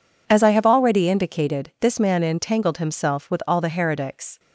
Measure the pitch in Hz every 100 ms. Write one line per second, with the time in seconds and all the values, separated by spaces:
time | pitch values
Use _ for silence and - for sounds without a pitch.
0 | _ _ _ 214 214 214 220 254 247 202
1 | 175 190 180 - 147 143 135 _ 233 -
2 | 202 180 165 165 - 220 190 160 160 -
3 | 156 143 - 175 - 175 165 170 170 147
4 | 135 - - - _